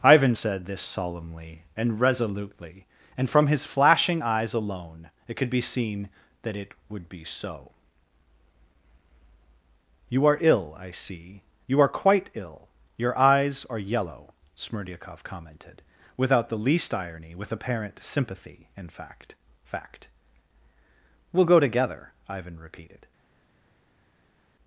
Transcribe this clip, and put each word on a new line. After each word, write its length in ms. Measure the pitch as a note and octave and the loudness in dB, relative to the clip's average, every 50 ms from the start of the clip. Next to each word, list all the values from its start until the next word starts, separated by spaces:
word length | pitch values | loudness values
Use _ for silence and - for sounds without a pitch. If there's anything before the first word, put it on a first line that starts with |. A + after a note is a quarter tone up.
| - | 10
Ivan 300 | C3 D3+ D3+ C3+ B2+ | 10 8 10 8 4
said 360 | A#2 - - A2 G2 F#2+ F2+ | 2 2 -2 -2 -4 -4 -6
this 160 | G2 G2 F2+ | -8 -8 -8
solemnly 800 | - - - - F2+ F2 F2 E2+ E2 E2 E2 E2 D#2+ D#2+ D#2+ D#2+ - _ _ | -8 -6 -4 -4 -4 -4 -6 -8 -10 -10 -12 -12 -14 -14 -16 -18 -20 _ _
and 240 | A2 A2+ A#2 A2 G#2+ | -2 -2 -2 2 2
resolutely 880 | B2 C3 B2+ A#2+ A#2+ G#2+ G2+ G#2 G#2 G2 _ _ E2+ E2 F2 F#2+ _ _ _ _ _ _ _ | 2 2 2 0 -2 -2 -2 -6 -8 -10 _ _ -16 -16 -16 -20 _ _ _ _ _ _ _
and 120 | - C3 B2 | -4 -4 4
from 200 | - D3+ D#3 C#3+ | 4 4 6 6
his 160 | D3+ C#3 - | 2 0 -2
flashing 580 | - - C3+ C#3 D3+ E3 - - - E3+ E3 | -4 0 4 6 6 6 6 4 0 0 -2
eyes 320 | A#2+ A#2 A2 A2 A2+ A2 | 0 0 0 0 0 0
alone 560 | B2 A2+ G#2+ G2+ G2 F2+ F2 D#2+ E2 E2 E2 - _ _ _ | -2 -2 -2 -2 -6 -8 -10 -14 -16 -18 -20 -20 _ _ _
it 100 | - A#2 | -12 -4
could 140 | - C3+ A#2+ | -4 -2 0
be 120 | B2+ B2 | 0 -2
seen 460 | A2+ - - C3 A#2+ A2 G#2 G2+ G2+ G2+ _ _ _ _ _ _ | -2 -2 -2 -2 -2 -2 -4 -6 -8 -10 _ _ _ _ _ _
that 140 | - A2+ G2+ | -8 -8 -6
it 160 | G#2 G2+ - - _ _ _ | -6 -10 -10 -16 _ _ _
would 200 | G#2+ G2+ E2+ - | -12 -12 -12 -12
be 160 | F#2+ E2+ D2+ | -16 -14 -12
so. 480 | - - - - F#2+ E2 C#2+ - - _ _ _ _ _ _ _ _ _ _ _ _ _ _ _ _ _ _ _ _ _ _ _ _ _ _ _ _ _ _ _ _ _ _ _ _ _ _ _ _ _ _ _ _ _ _ _ _ | -12 -10 -8 -8 -10 -10 -12 -16 -20 _ _ _ _ _ _ _ _ _ _ _ _ _ _ _ _ _ _ _ _ _ _ _ _ _ _ _ _ _ _ _ _ _ _ _ _ _ _ _ _ _ _ _ _ _ _ _ _
"You 160 | A#2+ C3 C#3+ | 0 4 4
are 120 | E3+ D3+ D3+ | 4 4 4
ill, 340 | E3+ D#3+ C3+ G#2 E2+ D2+ D#2 E2 | 4 4 4 4 2 -6 -12 -14
I 120 | F#2 F#2 | -14 -12
see; 540 | F2+ - - - F#2+ E2 E2 F2+ G2+ G2 _ _ _ _ _ | -12 -10 -10 -10 -12 -12 -14 -18 -20 -20 _ _ _ _ _
you 140 | - C3 C#3+ | 0 4 4
are 80 | C#3+ C3+ | 4 4
quite 420 | - - - G3 G3+ G3 - - _ | 2 2 2 4 4 4 0 -6 _
ill. 340 | A2+ F#2+ E2 D2+ - - _ _ _ _ _ _ - | -10 -10 -10 -14 -18 -20 _ _ _ _ _ _ -2
Your 200 | A#2 A#2+ - - | -2 -2 2 4
eyes 460 | C3 C#3 C#3 C#3 C#3 C#3+ C#3 - - - | 6 6 6 4 2 0 -4 -6 -8 -8
are 80 | A#2+ A2 | -6 -6
yellow," 560 | G2 G2 A2+ A2+ F#2+ E2 C#2+ A#1+ D2+ - _ _ _ _ _ | -4 -2 -2 -2 -2 -4 -8 -14 -20 -20 _ _ _ _ _
Smerdyakov 720 | - - - A#2 G#2+ G2 F2+ F2+ E2+ - - E2+ E2+ - | -12 -10 -8 -8 -8 -8 -10 -12 -14 -14 -16 -16 -14 -14
commented, 580 | - G2 F2 E2 D#2+ D#2 - - - F2+ - _ _ _ _ _ - _ - | -12 -12 -12 -12 -16 -20 -20 -20 -20 -20 -20 _ _ _ _ _ -16 _ -2
without 320 | C3 B2 C3+ A#2+ A2+ - | 2 4 4 2 2 0
the 80 | A2+ G#2+ | -6 -2
least 340 | G#2+ C3 D#3 E3+ - - | 0 2 2 0 0 -2
irony, 420 | B2 G2+ F2+ E2+ E2 E2 E2 D#2+ E2 | -4 -6 -6 -8 -12 -14 -16 -16 -10
with 160 | F2+ G#2 - | -12 -8 -8
apparent 500 | A2+ G#2 - B2+ A#2+ A2+ G#2+ G2+ - - | -8 -8 -4 -4 -4 -4 -4 -8 -12 -12
sympathy 640 | - - - D3 B2+ - F#2+ - - - D2+ - - _ _ | -10 -4 -2 -2 -2 -2 -6 -14 -14 -20 -20 -20 -20 _ _
in 120 | G2+ F#2 E2+ | -16 -16 -14
fact 480 | - - D#2+ D2 - _ - - - _ _ _ _ _ | -14 -16 -16 -16 -18 _ -20 -20 -20 _ _ _ _ _
fact. 460 | _ - - F2+ - - - - - _ _ _ _ _ _ _ _ _ _ _ _ _ _ _ _ _ _ _ _ _ _ _ _ _ | _ -10 -10 -10 -10 -14 -20 -20 -20 _ _ _ _ _ _ _ _ _ _ _ _ _ _ _ _ _ _ _ _ _ _ _ _ _
"We'll 120 | - F3+ F3+ | 2 2 4
go 160 | D#3+ F3+ E3 | 6 6 6
together," 540 | D3 B2 G#2+ A#2+ B2+ G#2+ E2 C2+ - - _ _ _ - | 6 4 2 0 0 0 -4 -12 -16 -20 _ _ _ -10
Ivan 300 | G2 F#2+ E2+ F2 E2+ D#2+ | -10 -10 -10 -12 -14 -16
repeated. 480 | D#2+ D#2 - - E2 - - - - _ _ _ _ _ _ _ _ _ _ _ _ _ _ _ _ _ _ _ _ _ _ _ _ _ _ _ _ _ _ _ _ | -16 -18 -18 -20 -20 -20 -20 -20 -20 _ _ _ _ _ _ _ _ _ _ _ _ _ _ _ _ _ _ _ _ _ _ _ _ _ _ _ _ _ _ _ _